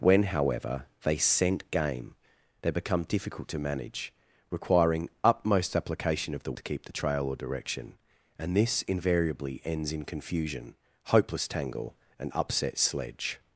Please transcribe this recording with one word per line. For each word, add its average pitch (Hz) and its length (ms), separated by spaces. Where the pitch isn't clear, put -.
When, 95 220
however, 69 640
they 78 140
scent - 520
game, 67 460
they 85 100
become 87 320
difficult - 460
to 78 100
manage, 69 540
requiring 82 600
utmost 107 500
application 80 600
of 69 100
the 67 80
to 62 100
keep - 220
the - 80
trail 71 320
or 67 120
direction 64 580
and 87 180
this 117 260
invariably 82 840
ends 78 280
in 76 120
confusion, 73 680
hopeless - 400
tangle 58 480
and 71 160
upset - 440
sledge. - 640